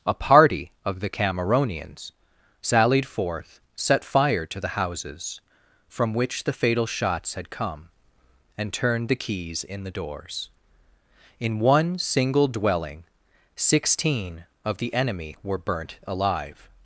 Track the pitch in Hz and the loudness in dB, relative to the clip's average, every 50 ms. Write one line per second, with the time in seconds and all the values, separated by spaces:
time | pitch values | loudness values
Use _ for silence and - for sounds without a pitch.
0 | _ - 101 _ - - 135 151 160 139 98 76 73 - _ _ _ 101 95 95 | _ -2 -4 _ 2 8 8 8 8 8 4 -2 -8 -12 _ _ _ -6 -4 -4
1 | 101 98 - - 104 98 90 90 87 92 113 135 143 117 87 76 - - - - | -6 -6 -2 0 0 0 0 0 0 2 2 2 2 -2 -4 -8 -10 -12 -14 -16
2 | - - _ _ _ _ _ _ _ _ _ _ - - 123 113 110 120 135 135 | -18 -18 _ _ _ _ _ _ _ _ _ _ -4 2 4 6 6 6 4 2
3 | 131 - - - 95 87 82 80 - - - - _ _ _ - - - - - | 0 -2 -4 -4 -4 -2 -4 -6 -10 -14 -20 -20 _ _ _ -8 2 2 2 2
4 | - - - 135 139 147 120 87 80 - - 101 - 92 - 104 95 90 87 85 | 2 2 2 4 4 4 0 -2 -2 -6 -6 -6 -6 -4 -2 -2 -2 -2 -4 -8
5 | - 73 71 - - - - - _ _ _ _ _ _ _ _ _ _ - - | -10 -10 -12 -10 -12 -12 -12 -14 _ _ _ _ _ _ _ _ _ _ -2 0
6 | 123 110 107 117 123 127 - - - - 127 - - 117 117 117 117 113 - - | 0 0 2 0 -2 -2 -4 -4 -4 -4 -2 0 0 2 2 2 0 -2 -2 -2
7 | 117 98 87 82 - - - 95 87 - - - 120 95 78 76 80 82 _ _ | 0 0 0 -2 -4 -8 -10 -10 -10 -12 -8 -6 -6 -6 -6 -10 -16 -20 _ _
8 | _ _ _ _ _ _ _ _ _ _ _ - 107 104 - - - 120 120 117 | _ _ _ _ _ _ _ _ _ _ _ -8 -6 -6 -4 -2 0 0 0 0
9 | 117 113 147 - - - 104 92 85 82 82 - - - 98 98 95 95 87 98 | 0 -2 -2 -2 -2 -6 -4 -4 -4 -6 -8 -8 -8 -8 -10 -8 -8 -8 -6 -6
10 | 85 76 73 67 - - - - - - _ _ _ _ _ _ _ _ _ _ | -6 -6 -8 -10 -12 -12 -12 -12 -12 -14 _ _ _ _ _ _ _ _ _ _
11 | _ _ _ _ - - _ _ 120 113 110 107 110 127 139 151 160 170 180 180 | _ _ _ _ -20 -20 _ _ -4 -2 0 4 6 6 6 6 4 2 -2 -4
12 | - - - 135 127 131 135 143 143 139 113 110 98 104 92 85 80 73 73 80 | -4 0 2 2 2 4 4 2 2 2 0 0 2 2 2 0 -2 -6 -10 -14
13 | - _ _ _ _ _ _ _ _ _ _ - - - - 151 - - - - | -18 _ _ _ _ _ _ _ _ _ _ -2 2 4 4 4 4 2 -2 0
14 | - 156 143 117 95 90 85 82 85 _ _ _ _ 107 101 - 120 - - 123 | 0 0 0 0 -2 -6 -8 -12 -16 _ _ _ _ -4 -4 -2 -4 -2 0 0
15 | 139 127 101 87 80 78 76 - - 98 98 90 82 - 90 80 80 - - - | 0 0 -2 -4 -8 -10 -12 -10 -4 -4 -4 -2 -2 -2 -4 -4 -4 -10 -14 -14
16 | - - 95 92 98 98 90 80 73 71 73 - - _ - _ _ | -8 -6 -2 0 2 2 2 0 -4 -8 -14 -20 -20 _ -20 _ _